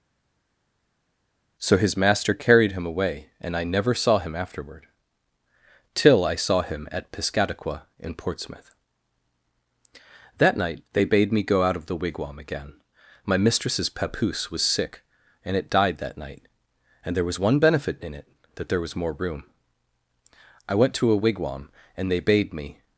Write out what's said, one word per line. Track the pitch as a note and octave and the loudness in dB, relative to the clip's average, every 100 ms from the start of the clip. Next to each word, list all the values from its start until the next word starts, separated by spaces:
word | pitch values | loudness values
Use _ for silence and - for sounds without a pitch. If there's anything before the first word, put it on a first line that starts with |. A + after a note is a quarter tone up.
| _ _ _ _ _ _ _ _ _ _ _ _ _ _ _ _ | _ _ _ _ _ _ _ _ _ _ _ _ _ _ _ _
So | - F#2+ | 2 4
his | G#2 F#2+ | 4 2
master | G2 G#2 - | 2 4 0
carried | G2+ - A#2 G#2+ | -2 6 6 6
him | F#2 E2+ | -2 -6
away, | E2 F#2+ D2 - _ | -2 -2 -4 -14 _
and | - E2+ | -6 -4
I | |
never | E2+ F#2+ A2+ | -2 0 0
saw | B2 - G#2 | 0 2 2
him | E2+ D#2+ | 0 -8
afterward, | F#2 - C#2 D#2 _ _ _ _ _ _ _ _ _ _ _ | -8 -10 -14 -16 _ _ _ _ _ _ _ _ _ _ _
till | - D3+ A#2 E2+ | 4 6 6 2
I | E2+ | -2
saw | - F#2 | 0 0
him | - D#2 D2 | 0 -8 -8
at | F#2 - | -10 -10
Piscataqua | - - A2 F#2+ E2+ - C#2+ - _ | -8 -4 -2 -2 -4 -8 -10 -14 _
in | E2 | -12
Portsmouth. | D#2 - D#2+ - - _ _ _ _ _ _ _ _ _ _ _ _ _ - _ - - - | -8 -8 -8 -12 -16 _ _ _ _ _ _ _ _ _ _ _ _ _ -20 _ -20 -20 2
That | E3+ - | 2 2
night | F2 D#2 _ | -4 -6 _
they | - G2+ | 0 4
bade | G#2 G#2 | 4 4
me | G#2+ | 0
go | F#2+ G2 | 2 2
out | F#2 F2 | 2 -2
of | D#2 | -6
the | F2 | -6
wigwam | F2 D#2 D2 C#2+ | -4 -6 -10 -12
again. | D2 C#2+ C#2 - _ _ - _ | -10 -10 -10 -20 _ _ -20 _
My | - F#2+ | 0 4
mistress's | G#2+ - A#2+ - F2+ | 4 2 -2 -4 -6
papoose | - E2+ - G2+ - - | -4 -6 -2 -2 -2 -8
was | E2 | -4
sick, | - - F2 - _ _ _ _ - | -2 -2 -4 -8 _ _ _ _ -4
and | F#2+ | -4
it | - | 0
died | G2 G2 E2 | 2 2 -2
that | C#2 - | -10 -10
night, | C#2 - _ _ _ _ _ _ - | -14 -16 _ _ _ _ _ _ -4
and | F2+ | -2
there | |
was | F2 F2 | -2 0
one | G2 C#3+ | 2 4
benefit | D#3+ D#3 - D2+ | 4 2 -2 -6
in | E2+ | -10
it | C#2+ - _ _ - | -14 -18 _ _ -12
that | E2 | -4
there | F#2 | -2
was | E2 F2+ | -2 -4
more | E2+ | -4
room. | D2+ F2+ D2 - _ _ _ _ _ _ _ _ _ - _ - | -4 -6 -6 -14 _ _ _ _ _ _ _ _ _ -20 _ -4
I | |
went | G2+ C3 | 2 2
to | - A#2+ | 2 2
a | G#2 | 4
wigwam, | A2 G2+ D2 C#2 C#2+ _ _ - | 2 -2 -6 -8 -14 _ _ -6
and | F#2+ | -2
they | F2+ | 0
bade | F#2 G#2 F#2+ | 4 2 2
me | D#2+ C#2+ - _ | -6 -12 -14 _